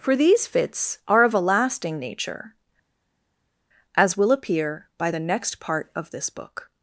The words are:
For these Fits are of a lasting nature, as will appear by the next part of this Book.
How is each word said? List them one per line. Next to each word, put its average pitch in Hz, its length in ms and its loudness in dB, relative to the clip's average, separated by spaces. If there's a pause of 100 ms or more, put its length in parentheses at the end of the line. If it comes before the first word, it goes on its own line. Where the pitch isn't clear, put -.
For 269 140 2
these 339 320 4
Fits - 500 -4 (100)
are 226 160 4
of 233 80 2
a 220 80 2
lasting 185 600 -2
nature, - 560 -10 (1400)
as 185 220 4
will 202 120 4
appear 160 580 0 (100)
by 170 120 -2
the 165 120 -2
next 175 400 -4
part - 360 -4
of - 140 -8
this - 220 -8
Book. - 400 -16 (120)